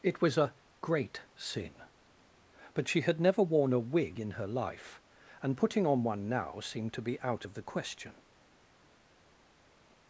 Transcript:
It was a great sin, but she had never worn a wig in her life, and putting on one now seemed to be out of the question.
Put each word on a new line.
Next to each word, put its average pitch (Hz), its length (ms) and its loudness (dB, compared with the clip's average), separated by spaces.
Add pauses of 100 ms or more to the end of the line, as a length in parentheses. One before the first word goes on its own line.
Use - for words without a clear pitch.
It 175 160 2
was 160 160 4
a 147 200 4 (260)
great 156 400 -2 (140)
sin, - 400 -8 (960)
but 147 140 -2
she 170 140 2
had 156 200 2
never 190 220 6
worn 151 280 4
a 123 80 4
wig 117 400 0
in 107 140 -4
her 104 160 -6
life, - 540 -6 (400)
and 135 160 -2
putting 220 280 2
on 131 180 4
one 104 260 -2
now 98 320 -2
seemed 110 320 -6
to 120 80 -6
be 120 180 -4
out 120 260 -2
of 101 120 -14
the 107 80 -10
question. - 500 -10 (2000)